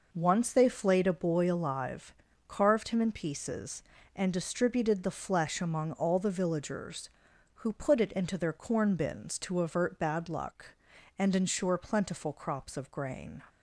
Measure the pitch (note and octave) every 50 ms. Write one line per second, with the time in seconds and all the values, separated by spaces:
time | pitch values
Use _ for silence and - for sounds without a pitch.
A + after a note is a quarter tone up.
0 | _ _ _ E3+ E3 F3+ F#3 A3+ A#3 - - B3+ B3 B3 - - - F#3+ F#3 F#3
1 | F3+ F#3+ F3 - - E3+ E3 F3 F3 F3+ F3 F3 E3+ C#3+ C3+ C3+ B2+ B2+ B2 -
2 | - - - - _ _ _ _ _ - - - G3+ G3+ A3 A3 - - A#3 A3+
3 | A3+ A3+ G#3+ - - D#3 C#3 - - - - - - - - - - - - -
4 | - _ _ - G3 F#3+ F3 F#3 - - - - B3 A#3+ A#3+ B3 A#3 A3 G#3+ F#3
5 | F3+ G3 - - - - F#3+ F3 D#3+ D3 - - F#3 E3+ D#3+ D#3 D#3 D#3+ C#3+ -
6 | D#3 E3+ F3 F#3+ F#3 G#3 F3+ F3+ F#3 E3+ D#3+ D3+ D3 - - - - - D#3+ -
7 | - - _ _ _ _ _ _ _ _ _ - - A3+ G#3 - - - D4 A#3
8 | G#3 - - G3 F#3 D#3 G3 - F3 E3 D#3 - - - A3+ A3 G#3+ G3+ F#3+ D3+
9 | D3+ - - - - E3 - - - - F#3 F3+ E3+ D#3 - E3+ F3+ - F#3 _
10 | E3+ D#3 D3+ E3+ E3+ F3 D#3+ C#3+ C#3 - _ - - - - _ _ _ - -
11 | - - _ - G3 G3 F#3 F#3+ F#3+ F3 - - G3+ F3+ F3+ F3 - - - G#3+
12 | G#3 - E3+ - - D#3 D3 - - - D3 C3+ - - - D3 C3 - - D3
13 | C#3 C3 C3+ - D2 - - D3+ - - _ _